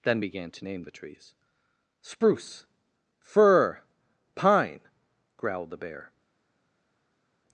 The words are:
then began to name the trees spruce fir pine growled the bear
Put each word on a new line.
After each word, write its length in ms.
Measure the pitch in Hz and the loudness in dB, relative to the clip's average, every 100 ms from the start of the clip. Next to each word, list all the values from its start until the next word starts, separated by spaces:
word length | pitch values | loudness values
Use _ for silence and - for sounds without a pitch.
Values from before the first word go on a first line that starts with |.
then 180 | - 113 | 0 -2
began 300 | 101 95 85 | -4 -8 -14
to 140 | - | -14
name 200 | 95 95 | -12 -12
the 80 | 80 | -14
trees 440 | - 78 73 - _ _ _ _ _ _ _ | -18 -20 -20 -20 _ _ _ _ _ _ _
spruce 640 | - - 220 160 - - _ _ _ _ _ _ | -20 0 2 2 -8 -20 _ _ _ _ _ _
fir 640 | _ 202 208 180 104 - _ _ _ _ _ | _ 4 6 6 2 -4 _ _ _ _ _
pine 480 | - 190 202 107 69 _ _ _ _ _ _ | 0 2 2 0 -10 _ _ _ _ _ _
growled 340 | 113 92 80 | -6 -6 -10
the 80 | 85 | -12
bear 340 | 87 76 - _ _ _ _ _ _ _ _ _ _ _ _ _ _ | -14 -14 -20 _ _ _ _ _ _ _ _ _ _ _ _ _ _